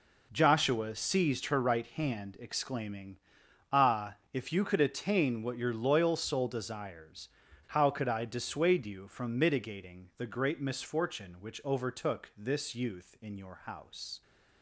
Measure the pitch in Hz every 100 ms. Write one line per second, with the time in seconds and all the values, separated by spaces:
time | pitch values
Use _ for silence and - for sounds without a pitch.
0 | _ _ _ - 156 165 - 117 110 107
1 | - 190 165 123 - 139 123 117 - -
2 | 151 110 101 - 120 - - 127 107 101
3 | 95 92 _ _ _ _ _ 143 131 110
4 | 104 - _ 135 - 170 202 180 139 -
5 | - 208 139 117 113 120 123 113 123 151
6 | 170 160 - 135 123 120 101 107 101 82
7 | 78 - - _ _ - - 151 143 -
8 | 127 113 117 120 - 143 170 180 107 95
9 | 98 - 120 117 165 139 104 101 90 90
10 | 92 _ 120 117 135 143 139 127 - 151
11 | 170 - 95 90 104 - 143 135 123 -
12 | 151 107 - - 104 143 - 117 123 90
13 | - - 107 101 95 90 - 87 67 -
14 | - - _ _ _ _